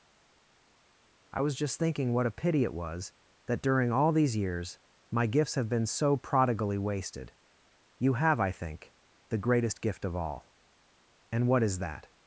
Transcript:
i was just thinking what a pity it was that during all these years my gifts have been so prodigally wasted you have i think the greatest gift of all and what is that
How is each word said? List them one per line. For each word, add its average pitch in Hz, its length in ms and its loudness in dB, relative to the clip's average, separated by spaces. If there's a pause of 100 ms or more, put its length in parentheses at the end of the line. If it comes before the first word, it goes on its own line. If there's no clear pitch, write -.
(1300)
i - 100 -2
was 143 140 0
just 143 220 -4
thinking 151 340 0
what 120 140 2
a 113 60 2
pity 160 320 2
it 76 100 -2
was 85 380 -6 (340)
that 120 160 -2
during 131 300 2
all 147 200 4
these 151 240 2
years 90 420 -2 (320)
my 117 160 0
gifts 139 300 0
have 120 120 0
been 113 180 0
so 143 300 0
prodigally 113 640 0
wasted 98 540 -4 (640)
you 131 160 2
have 143 260 0
i 95 120 0
think - 420 -10 (360)
the 110 80 -2
greatest 117 440 0
gift 104 240 -4
of 87 100 -4
all 78 360 -6 (800)
and 120 160 0
what 123 160 4
is 95 160 0
that 78 280 -8 (200)